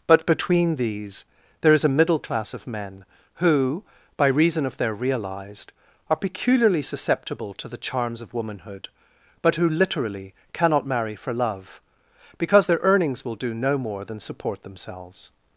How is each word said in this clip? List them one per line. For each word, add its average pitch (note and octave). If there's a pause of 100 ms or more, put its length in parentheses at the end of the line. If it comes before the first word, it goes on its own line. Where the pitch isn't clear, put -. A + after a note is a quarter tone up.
But D#3+
between E3+
these G#2 (360)
there D#3
is D3+
a C#3
middle D#3+
class A#2
of A2
men, G2 (320)
who, D3+ (320)
by C#3+
reason D#3
of B2+
their A2+
realized, G2+ (380)
are D#3+
peculiarly G#3+
susceptible B2
to -
the A#2
charms A#2
of G#2+
womanhood, G2+ (540)
but E3
who E3+
literally B2 (180)
cannot D#3
marry A2+
for A#2+
love, G#2+ (560)
because F#3+
their E3+
earnings F3+
will A#2
do A#2
no C3+
more G#2+
than G#2+
support -
themselves. F#2 (240)